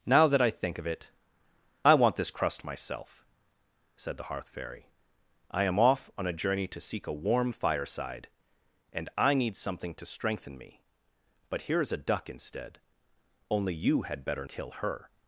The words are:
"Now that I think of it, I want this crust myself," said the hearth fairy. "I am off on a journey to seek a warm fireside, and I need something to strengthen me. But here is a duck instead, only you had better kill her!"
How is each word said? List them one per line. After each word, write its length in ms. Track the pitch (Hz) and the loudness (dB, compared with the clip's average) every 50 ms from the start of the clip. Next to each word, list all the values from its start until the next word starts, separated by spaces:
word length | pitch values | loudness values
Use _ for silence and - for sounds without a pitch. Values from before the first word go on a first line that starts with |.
| _ | _
"Now 220 | 120 127 147 160 | 6 6 8 8
that 140 | 147 139 131 | 6 6 4
I 80 | 127 117 | 4 2
think 280 | - - - 90 82 | 2 0 -4 -4 -4
of 100 | - 78 | -4 -4
it, 240 | 82 82 - - - _ _ _ _ _ _ _ _ _ _ _ _ _ _ _ | -4 -4 -4 -8 -20 _ _ _ _ _ _ _ _ _ _ _ _ _ _ _
I 80 | 143 156 | 8 8
want 220 | 139 123 113 - | 10 8 4 4
this 160 | - 90 - | 2 -2 -2
crust 340 | - - 98 85 - - - | 0 0 0 0 0 -4 -8
myself," 580 | 76 71 - - - 69 57 - - - - _ _ _ _ _ _ _ _ _ _ _ _ _ _ _ | -8 -8 -8 -6 -6 -6 -8 -8 -14 -20 -20 _ _ _ _ _ _ _ _ _ _ _ _ _ _ _
said 220 | - - - 71 | -10 -8 -8 -8
the 140 | 67 - - | -8 -8 -8
hearth 180 | 73 69 - - | -8 -8 -8 -10
fairy. 400 | - 67 65 60 62 - - _ _ _ _ _ _ _ _ _ _ _ _ _ | -10 -10 -10 -10 -10 -14 -16 _ _ _ _ _ _ _ _ _ _ _ _ _
"I 120 | - 90 98 | -2 0 2
am 120 | 95 90 | 2 4
off 320 | 98 113 127 135 131 - - _ | 6 6 6 6 4 -2 -14 _
on 80 | - 92 | -4 -4
a 80 | 90 85 | -4 -2
journey 340 | 82 - 98 98 98 95 90 | -2 0 0 0 0 -2 -4
to 120 | - 85 | -6 -8
seek 240 | - - - 104 - | -8 -8 -8 -6 -6
a 80 | - 76 | -6 -6
warm 380 | 76 78 101 120 123 123 123 | -2 0 0 2 2 0 -2
fireside, 760 | 117 - - 82 78 73 71 - - - 67 65 62 62 - - _ _ _ _ _ _ _ _ _ _ _ _ | -2 0 0 0 2 0 -2 -4 -4 -6 -6 -8 -8 -12 -14 -18 _ _ _ _ _ _ _ _ _ _ _ _
and 200 | - 82 82 78 _ | -8 -8 -8 -6 _
I 200 | - 110 135 143 | 2 2 2 4
need 200 | 135 127 113 101 | 2 0 0 -2
something 380 | - - 101 92 87 - 87 82 | -4 -4 -4 -4 -4 -6 -8 -8
to 100 | - - | -8 -10
strengthen 500 | - - - - 110 110 - - - 69 | -10 -8 -4 -2 -2 -2 -4 -8 -12 -14
me. 240 | 65 57 50 - _ _ _ _ _ _ _ _ _ _ _ _ _ _ _ | -14 -16 -18 -20 _ _ _ _ _ _ _ _ _ _ _ _ _ _ _
But 100 | 92 85 | -6 -6
here 200 | - - 151 175 | -2 -2 -2 -2
is 120 | 147 - - | 0 -2 -4
a 80 | 76 | -4
duck 300 | 71 - 107 95 - - | 0 -2 -2 -2 -2 -10
instead, 480 | 65 62 - - - 65 62 57 - - _ _ _ _ _ _ _ _ _ _ _ _ _ _ | -10 -8 -10 -8 -8 -8 -10 -10 -14 -20 _ _ _ _ _ _ _ _ _ _ _ _ _ _
only 240 | 107 104 101 95 87 | -2 0 0 0 -2
you 280 | 80 87 123 160 135 - | 0 0 2 2 2 0
had 200 | - 80 69 65 | -4 -8 -6 -4
better 220 | 76 73 67 69 | -6 -4 -4 -6
kill 240 | 71 - - 73 62 | -8 -8 -8 -8 -8
her!" 400 | - - - 104 76 - - - _ _ _ | -8 -6 -4 -4 -4 -6 -10 -20 _ _ _